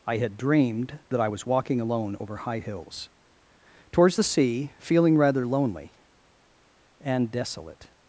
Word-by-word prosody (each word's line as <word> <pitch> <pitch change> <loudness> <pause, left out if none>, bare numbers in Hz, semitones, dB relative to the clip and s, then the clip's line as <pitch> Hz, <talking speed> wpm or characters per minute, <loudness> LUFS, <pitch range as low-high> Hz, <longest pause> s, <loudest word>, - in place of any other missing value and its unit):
I 115 -1 -1
had 110 -4 -3
dreamed 130 0 +1
that 125 -2 0
I 110 - +2
was 105 +1 -5
walking 130 0 0
alone 115 -3 -3
over 105 0 -10
high 115 0 -6
hills - - -11 0.8
towards 175 +1 +5
the 220 - +2
sea, 140 - +1
feeling 165 -1 +4
rather 140 -4 +3
lonely 130 - -2 1.1
and 130 -5 -1
desolate. 125 +1 -8
125 Hz, 140 wpm, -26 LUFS, 115-140 Hz, 1.1 s, towards